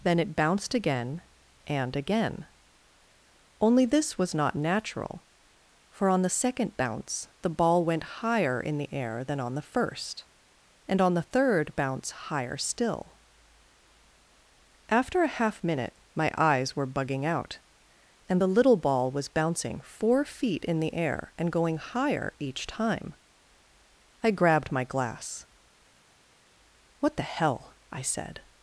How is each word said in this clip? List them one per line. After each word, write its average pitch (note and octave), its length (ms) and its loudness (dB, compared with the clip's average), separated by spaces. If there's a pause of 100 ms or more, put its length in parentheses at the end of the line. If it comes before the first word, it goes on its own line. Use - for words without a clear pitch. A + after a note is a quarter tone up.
Then E3+ 160 4
it D3+ 160 -2
bounced E3+ 380 0
again. C#3+ 480 -2 (460)
And C3 280 -2
again. E3+ 520 -2 (1120)
Only B3 260 6
this D4 320 2
was F3+ 180 -2
not D3+ 200 0
natural, - 680 -4 (640)
for G3 200 0
on F#3 140 4
the F3+ 60 2
second - 460 -2
bounce - 520 -4 (160)
the F3 60 2
ball E3+ 360 4
went D#3+ 360 -2
higher F3+ 380 2
in D3+ 180 -2
the C#3+ 140 -6
air A#2+ 320 -4
than C#3 160 -4
on B2 140 -4
the D3 80 -4
first, - 640 -4 (600)
and F#3+ 120 2
on F3+ 140 4
the E3+ 80 2
third A3 560 0
bounce C3+ 360 -4
higher C#3+ 440 -6
still. - 600 -4 (1700)
After C4 340 2
a D4+ 120 2
half A3 300 -2
minute, D3+ 300 -2 (220)
my D#3 220 2
eyes C3+ 380 2
were C#3 120 -2
bugging C3+ 380 -4
out D#3+ 340 -4 (720)
and F3+ 100 4
the F#3 80 4
little A#3 280 8
ball C3 340 2
was C#3 200 -4
bouncing D#3+ 500 -2
four B3+ 460 0
feet - 400 -4
in D#3+ 160 0
the D#3 120 -2
air D#3+ 440 -2
and E3 140 0
going E3 260 0
higher - 640 -4
each C3+ 260 -6
time. - 500 -4 (1040)
I A3+ 100 4
grabbed E3 380 4
my C3 140 -2
glass. - 640 -6 (1500)
"What D4 160 0
the - 80 -4
hell!" - 520 -2 (180)
I C3 80 -8
said. - 400 -6 (220)